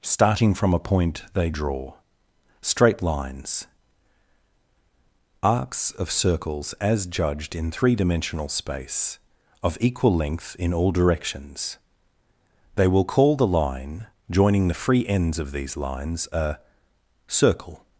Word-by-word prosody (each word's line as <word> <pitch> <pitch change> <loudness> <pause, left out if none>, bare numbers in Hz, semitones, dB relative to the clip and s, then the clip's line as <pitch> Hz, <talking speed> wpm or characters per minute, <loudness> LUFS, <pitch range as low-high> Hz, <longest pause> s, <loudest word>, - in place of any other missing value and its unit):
Starting 105 -1 +4
from 95 -2 +2
a 85 - +3
point, 90 -6 0
they 85 -2 +1
draw" 70 -4 -5 0.7
straight 115 -5 +4
lines" 70 -5 -4 1.8
(arcs - - +1
of - - -6
circles 80 -4 0
as 105 -1 +1
judged 80 -4 -3
in 80 -1 -4
three 120 +9 +2
dimensional 85 -5 -1
space) 75 +1 -3 0.5
of - - -1
equal 125 -2 +3
length 80 +1 -3
in 85 -1 -1
all 90 +3 +2
directions. 85 -6 -1 1.0
They 95 -2 +5
will 95 0 +4
call 140 +2 +5
the 130 - +5
line 75 +2 -2 0.2
joining 100 +1 +4
the 85 - -3
free 125 -4 +3
ends 85 -5 0
of 70 -3 -7
these 70 -1 -6
lines 75 +4 -5
a" 75 -3 -2 0.7
circle." - - +1
85 Hz, 125 wpm, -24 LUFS, 75-100 Hz, 1.8 s, They